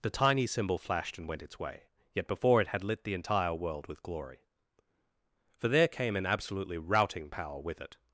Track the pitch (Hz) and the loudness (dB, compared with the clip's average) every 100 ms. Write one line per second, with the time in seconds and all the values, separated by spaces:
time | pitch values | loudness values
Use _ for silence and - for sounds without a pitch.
0 | 110 - 135 139 120 - 98 90 - 87 | -2 2 4 4 2 0 0 -2 0 -2
1 | - - 82 78 73 - 78 - _ _ | -2 -8 -8 -8 -10 -8 -8 -8 _ _
2 | _ - - 98 127 120 95 98 98 110 | _ -6 -4 0 6 6 4 -2 -2 -4
3 | 107 95 - 104 87 82 87 76 - 76 | -4 -6 0 2 2 -2 -4 -4 -8 -10
4 | - 82 65 64 _ _ _ _ _ _ | -8 -8 -8 -14 _ _ _ _ _ _
5 | _ _ _ _ _ _ 117 143 165 - | _ _ _ _ _ _ 2 4 4 2
6 | 123 101 92 104 - 98 95 85 82 107 | -2 0 0 0 -2 -6 -4 -6 2 4
7 | 104 85 76 - 78 69 78 80 - - | 4 0 -8 -8 -8 -6 -6 -6 -10 -16
8 | _ | _